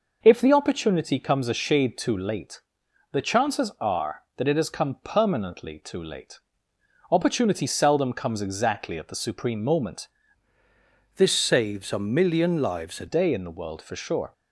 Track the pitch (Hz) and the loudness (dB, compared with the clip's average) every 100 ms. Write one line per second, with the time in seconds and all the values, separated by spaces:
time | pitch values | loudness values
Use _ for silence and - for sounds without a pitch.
0 | _ _ 226 226 254 285 285 269 220 175 | _ _ 6 8 6 4 4 0 0 0
1 | - 131 - 135 120 117 - 147 131 - | 0 -4 0 -2 0 -4 2 2 2 -2
2 | - 101 95 107 69 - _ _ _ _ | -2 -2 -2 -6 -10 -20 _ _ _ _
3 | _ 143 - 226 285 - 185 - 107 87 | _ -4 2 2 2 -2 -4 -2 -2 0
4 | 76 - _ - 127 147 151 - 147 127 | -2 -8 _ -2 0 0 -2 -2 -4 -4
5 | - 202 220 143 92 82 80 78 - 90 | 0 2 2 0 -4 -8 -12 -14 -12 -10
6 | 80 67 - - _ _ _ _ _ _ | -10 -12 -14 -20 _ _ _ _ _ _
7 | _ 180 277 - 233 - 135 - 147 147 | _ 2 2 2 2 2 -2 2 4 4
8 | 131 - - 110 101 95 113 104 - 82 | 2 -2 -4 -4 -4 0 -2 -2 -6 -10
9 | - - - - 127 107 113 165 101 - | -8 -8 -8 -4 -4 -2 0 0 -2 -8
10 | - _ _ _ _ _ _ _ _ _ | -18 _ _ _ _ _ _ _ _ _
11 | _ - 190 - - 143 107 101 - 107 | _ 2 2 2 2 2 2 -6 -6 -4
12 | 101 135 190 160 175 165 120 87 82 - | 0 2 2 2 2 2 0 -2 -8 -10
13 | 85 170 185 110 87 85 82 80 - - | -4 0 0 -2 -6 -10 -10 -10 -12 -12
14 | - 160 82 _ _ | -6 -4 -6 _ _